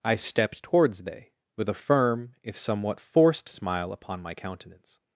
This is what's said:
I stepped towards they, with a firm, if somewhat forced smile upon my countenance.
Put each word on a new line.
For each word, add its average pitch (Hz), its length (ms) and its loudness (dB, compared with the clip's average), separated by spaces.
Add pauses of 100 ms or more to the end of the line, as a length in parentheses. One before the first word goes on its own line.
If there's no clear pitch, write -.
I 113 120 2
stepped - 500 -4
towards 123 400 2
they, - 300 -14 (240)
with 107 120 -2
a 101 60 -4
firm, 120 640 0
if 110 160 -10
somewhat 104 440 -4
forced - 480 4
smile 90 420 -6
upon 92 320 -10
my 85 100 -10
countenance. 90 680 -14 (160)